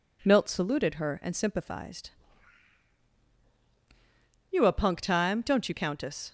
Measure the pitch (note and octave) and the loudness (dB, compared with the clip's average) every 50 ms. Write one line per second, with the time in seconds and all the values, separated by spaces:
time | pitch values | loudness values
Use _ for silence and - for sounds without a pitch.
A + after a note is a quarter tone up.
0 | _ _ _ _ - G3 G3+ G#3 - - - - F3+ F#3+ C4+ D4 A3 D#3+ - D3+ | _ _ _ _ 4 6 6 6 6 2 -4 -4 -2 -2 0 0 0 -2 -2 -2
1 | D#3 D3 C#3+ - - F3 E3+ - - G#3 - F3+ - - F2+ - - - E3+ - | -4 -6 -6 -6 -8 -8 -6 -4 -4 -2 -4 -4 -6 -6 -10 -10 -10 -12 -14 -16
2 | - - _ _ _ _ _ _ _ - - _ _ _ _ _ _ _ _ _ | -16 -18 _ _ _ _ _ _ _ -20 -20 _ _ _ _ _ _ _ _ _
3 | _ _ _ _ _ _ _ _ _ _ _ _ _ _ _ _ _ _ - _ | _ _ _ _ _ _ _ _ _ _ _ _ _ _ _ _ _ _ -20 _
4 | _ _ _ _ _ _ _ _ _ _ - F#4 B3+ F#3+ F3 - A3 G3 F3 - | _ _ _ _ _ _ _ _ _ _ 2 4 4 4 4 4 2 2 0 0
5 | - - F#3 F3 F3 F3+ G3+ A3+ A#3 - C#4 B3 - - E3+ - F#3 D3+ C#3+ - | -2 0 0 2 2 0 0 -2 0 0 0 0 0 -2 -6 -4 -4 -4 -4 -6
6 | - C3 C#3+ - - - | -8 -10 -10 -10 -12 -12